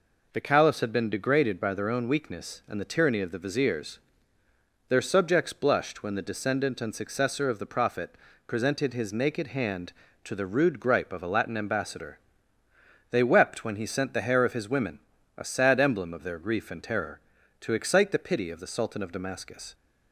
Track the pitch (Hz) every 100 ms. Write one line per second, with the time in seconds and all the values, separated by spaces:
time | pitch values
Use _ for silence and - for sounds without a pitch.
0 | _ _ _ 131 - 143 156 - 120 120
1 | 113 101 120 147 123 87 104 98 104 123
2 | 120 151 - 85 - - - 104 95 -
3 | 160 110 92 90 95 107 135 78 71 -
4 | _ _ _ _ _ _ _ _ _ 127
5 | - 185 170 175 - - 143 104 - -
6 | 104 98 90 95 131 131 135 123 113 -
7 | 104 - 135 - 143 104 - - 117 -
8 | 85 _ - _ - 120 127 147 139 120
9 | 107 107 143 147 120 135 113 90 87 _
10 | - _ - 98 95 113 175 123 123 113
11 | 78 90 87 104 113 113 104 107 90 -
12 | 73 - _ _ _ _ _ _ _ _
13 | _ 123 123 190 131 - 113 101 110 -
14 | 135 117 113 127 120 - 101 139 98 76
15 | _ _ _ - - - 131 123 143 101
16 | 87 82 87 85 90 110 - 85 - 110
17 | 80 76 _ _ _ _ - 110 - 185
18 | 202 - - 165 85 82 90 - 113 107
19 | 92 92 95 - - - - - _ _
20 | _